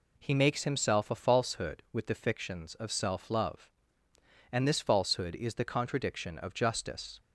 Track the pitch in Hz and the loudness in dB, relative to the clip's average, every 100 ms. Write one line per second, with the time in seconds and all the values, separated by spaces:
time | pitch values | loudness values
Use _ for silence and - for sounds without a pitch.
0 | _ _ - 139 139 - 151 139 - 107 | _ _ 0 4 4 4 -2 0 2 2
1 | - 117 - 127 123 - 82 - _ 117 | 2 0 6 4 4 -4 -6 -6 _ -6
2 | - 113 120 - - 87 80 - 113 - | -4 -2 -2 -2 -6 -8 -10 -10 -6 -4
3 | 101 92 - 110 95 - - _ _ _ | -2 -4 -2 0 0 -4 -20 _ _ _
4 | _ _ _ _ _ 123 135 156 - 104 | _ _ _ _ _ 0 0 0 4 4
5 | 92 - 87 - 117 - 120 123 123 135 | 4 -2 -4 -4 -6 -4 -2 -2 -2 -2
6 | 101 - 90 80 92 - 117 - - - | -4 -4 -10 -8 -10 0 0 0 -8 -10
7 | - - _ | -14 -16 _